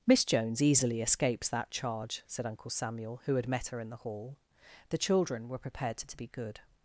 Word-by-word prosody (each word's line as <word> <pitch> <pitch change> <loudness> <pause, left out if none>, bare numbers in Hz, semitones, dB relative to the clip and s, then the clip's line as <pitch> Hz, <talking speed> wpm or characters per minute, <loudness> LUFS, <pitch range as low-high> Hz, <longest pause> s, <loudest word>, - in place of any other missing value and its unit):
"Miss 255 0 +9
Jones 115 +3 +2
easily 125 -6 +6
escapes 120 0 +3
that 120 0 -3
charge," 110 -2 -4
said 125 - -5
Uncle 115 0 -8
Samuel, 115 +1 -4
who 140 - +2
had 125 -1 0
met 125 -2 -1
her 125 - -7
in 115 0 -9
the 120 - -13
hall. 115 +3 -9 0.5
The 165 - 0
children 160 - +2
were 130 +1 -7
prepared 115 -4 -5
to - - -7
to - - -11
be 120 - -9
good. 115 -4 -9
120 Hz, 210 wpm, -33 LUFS, 115-130 Hz, 0.5 s, Miss